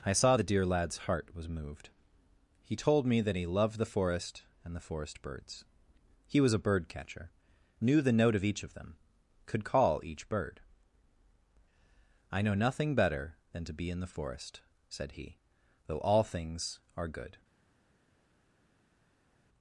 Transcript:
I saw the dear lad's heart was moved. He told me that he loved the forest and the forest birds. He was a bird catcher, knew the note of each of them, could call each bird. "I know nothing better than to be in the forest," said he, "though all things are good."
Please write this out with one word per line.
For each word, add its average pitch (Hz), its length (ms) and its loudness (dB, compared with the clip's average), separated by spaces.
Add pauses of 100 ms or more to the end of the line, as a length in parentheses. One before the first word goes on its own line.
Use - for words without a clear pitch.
I 98 100 0
saw 127 220 6
the 110 120 4
dear 95 200 2
lad's 87 440 -2
heart 85 260 -2
was 85 140 -8
moved. 76 400 -10 (760)
He 107 140 -6
told 151 280 4
me 117 160 4
that 101 140 0
he 90 120 -2
loved 104 320 0
the 110 140 -2
forest 87 500 -2 (200)
and 85 100 -10
the 85 140 -10
forest 76 360 -8
birds. - 420 -12 (600)
He - 140 0
was 131 140 6
a 107 60 4
bird 95 240 2
catcher, - 480 -14 (500)
knew 139 200 4
the 131 120 2
note 113 240 6
of 92 80 0
each 104 180 -2
of 76 120 -16
them, - 220 -16 (480)
could 110 200 -4
call 98 400 4
each 78 240 -12
bird. 98 320 -6 (1700)
"I 95 120 0
know 107 120 2
nothing 135 400 0
better 80 440 2 (120)
than 85 140 -8
to 82 80 -8
be 85 180 -4
in 87 80 -4
the 90 160 -8
forest," - 460 -8 (280)
said - 240 -10
he, - 260 -16 (480)
"though 78 120 -4
all 104 240 4
things 82 560 -6 (160)
are 85 140 -4
good." 76 300 -12 (2250)